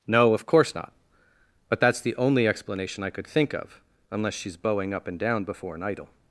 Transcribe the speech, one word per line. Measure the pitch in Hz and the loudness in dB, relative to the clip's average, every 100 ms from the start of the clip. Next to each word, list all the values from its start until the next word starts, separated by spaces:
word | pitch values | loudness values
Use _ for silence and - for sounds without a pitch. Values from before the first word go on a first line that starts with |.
"No, | - 117 120 | 4 6 6
of | 110 | 4
course | - 160 147 | 4 4 4
not. | - - _ _ _ _ _ _ _ _ | -2 -12 _ _ _ _ _ _ _ _
But | 110 | 2
that's | 123 - | 2 2
the | 120 | -4
only | 113 127 135 110 | 0 2 4 2
explanation | 101 - 95 92 - | 0 -6 -8 -6 -6
I | 98 | -8
could | - | -8
think | 101 156 147 | -4 -2 -2
of, | - - - _ _ _ | -4 -10 -20 _ _ _
unless | 104 107 | -4 -4
she's | - 104 82 | -6 -12 -6
bowing | 110 101 95 | -2 -2 -2
up | 98 - | -6 -6
and | 87 | -4
down | 110 113 | -2 -2
before | 95 - 92 | -4 -8 -10
an | 80 | -8
idol." | 98 92 73 _ _ | -8 -8 -12 _ _